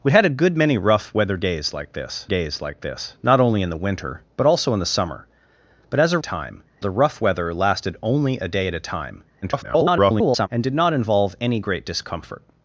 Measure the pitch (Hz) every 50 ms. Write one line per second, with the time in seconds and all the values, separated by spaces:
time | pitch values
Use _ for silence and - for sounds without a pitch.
0 | - 139 147 214 214 170 139 127 165 185 170 156 156 151 135 101 90 104 107 104
1 | - - - 107 107 92 98 87 98 92 87 78 - - - 73 73 - - 78
2 | 65 65 - - - - 95 90 82 76 78 - 76 73 73 _ - 73 65 -
3 | - - - _ - 120 131 127 127 120 110 101 95 87 82 80 90 101 95 -
4 | - 67 65 - _ _ _ - 131 147 170 165 - 139 117 101 87 - - -
5 | 92 85 67 53 - _ _ _ _ _ _ _ _ _ _ _ _ _ - 123
6 | 156 165 175 165 - - 95 82 71 60 50 - - _ _ _ - 101 92 107
7 | 139 156 - - 113 101 90 90 85 85 85 87 95 101 95 - - 95 87 -
8 | - 110 131 147 147 135 131 - - 90 92 98 95 92 85 82 - - - 85
9 | 73 60 50 50 - _ _ _ 95 95 - 135 - - - 160 156 170 180 170
10 | 196 196 - 107 113 139 123 - 107 - 120 120 117 131 131 156 170 170 160 135
11 | 110 107 107 101 101 98 92 - 117 123 120 110 98 104 92 80 - - 85 -
12 | - - 98 82 - - - - _ _ _ _